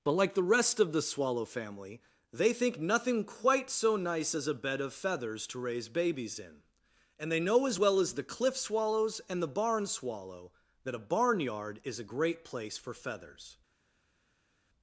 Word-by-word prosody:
But, 145 - +3
like 190 +2 +3
the 190 -2 +2
rest 240 +5 +5
of 180 -8 +4
the 155 - +3
swallow 130 -6 -1
family, 105 -2 -10 0.3
they 225 - +4
think 245 -3 0
nothing 230 +6 +2
quite 265 +5 +2
so 225 -4 +3
nice 170 -6 -1
as 155 -3 -3
a 150 - +2
bed 135 -1 -3
of 135 -1 -5
feathers 120 - -4
to 125 - -8
raise 120 -2 -4
babies 140 - -2
in, 80 -4 -17 0.6
and 155 +1 -5
they 165 - +3
know 235 +10 +4
as 235 -8 0
well 200 -1 +5
as 180 - +2
the 140 - -4
cliff 255 - -1
swallows 220 -2 0
and 180 -2 -3
the - - +1
barn 215 - 0
swallow 95 - -6 0.3
that 130 -1 -5
a - - -6
barnyard 110 - 0
is 120 - -6
a 120 - -9
great 160 +10 -2
place 110 -6 -7
for - - -10
feathers. - - -11
165 Hz, 180 wpm, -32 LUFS, -, 0.6 s, rest